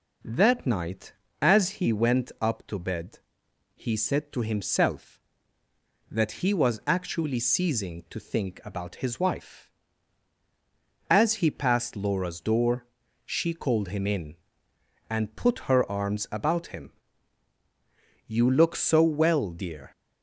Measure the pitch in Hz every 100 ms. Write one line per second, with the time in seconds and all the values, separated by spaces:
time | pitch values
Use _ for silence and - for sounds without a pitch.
0 | _ _ - 123 214 247 135 98 85 95
1 | - _ _ _ 151 208 185 - 160 104
2 | 117 127 123 - 113 - - 98 90 85
3 | 80 - _ _ _ _ _ _ - 110
4 | - 143 - 127 110 107 - - 147 78
5 | - _ _ _ _ _ _ _ _ _
6 | _ 104 107 - 185 202 127 110 - 180
7 | - - 156 123 - - 180 120 92 82
8 | - 107 - 113 95 - 107 98 87 -
9 | 127 117 180 98 - - _ _ _ _
10 | _ _ _ _ _ _ _ _ _ _
11 | _ 180 226 - 160 - 131 120 - 101
12 | 101 98 90 82 - 113 120 123 _ _
13 | _ _ - - 170 165 139 113 98 98
14 | 98 101 78 76 _ _ _ _ _ _
15 | _ 110 110 - 247 240 - 131 123 101
16 | 101 104 - 110 147 170 170 85 - _
17 | _ _ _ _ _ _ _ _ _ _
18 | _ _ - 110 120 131 165 - - 156
19 | 165 147 160 160 101 85 90 76 67 _
20 | _ _